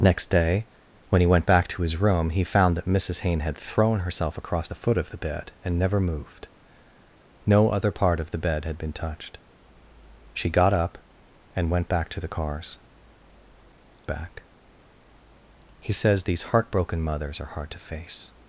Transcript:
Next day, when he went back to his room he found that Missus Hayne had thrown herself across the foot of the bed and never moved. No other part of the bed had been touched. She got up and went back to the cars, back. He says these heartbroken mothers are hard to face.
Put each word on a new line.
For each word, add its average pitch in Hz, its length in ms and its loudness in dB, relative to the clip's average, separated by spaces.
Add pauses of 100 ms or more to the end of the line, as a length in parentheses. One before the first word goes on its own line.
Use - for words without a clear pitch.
Next - 280 4
day, 87 340 2 (440)
when 92 120 4
he 87 60 6
went 87 180 4
back 87 220 4
to - 160 -6
his 82 180 -2
room 87 300 2
he 90 120 0
found 92 320 4
that 85 120 -6
Missus 92 320 0
Hayne 85 220 0
had 76 140 -4
thrown 110 440 0
herself 87 360 -4
across - 320 -6
the - 120 -10
foot 117 200 0
of 85 140 -2
the - 60 -12
bed 80 340 -8 (140)
and 87 120 0
never 95 220 2
moved. 82 480 -4 (1000)
No 104 260 4
other 101 200 0
part 87 300 2
of 80 100 -6
the 82 80 -6
bed 78 260 -2
had 78 140 -6
been 78 140 -6
touched. - 460 -10 (920)
She - 160 -6
got 90 240 4
up 85 260 0 (580)
and 85 140 0
went 87 180 0
back 82 220 0
to - 100 -8
the 85 80 -6
cars, 76 480 -6 (1300)
back. 73 380 -10 (1400)
He - 140 -6
says 101 320 2
these - 260 -2
heartbroken 92 500 0
mothers 76 380 -4
are 73 160 -10
hard 76 160 -10
to - 80 -14
face. - 540 -8 (160)